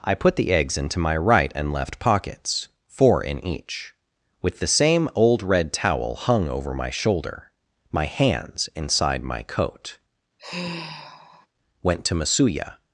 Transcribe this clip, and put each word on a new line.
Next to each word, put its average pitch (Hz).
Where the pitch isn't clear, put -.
I 98
put 90
the -
eggs 76
into 71
my 80
right 82
and 73
left 69
pockets, -
four 113
in 71
each, -
with -
the 87
same 160
old 113
red 90
towel 60
hung 104
over 67
my 65
shoulder, -
my 78
hands -
inside 71
my 62
coat, -
went 87
to 90
Masuya. 82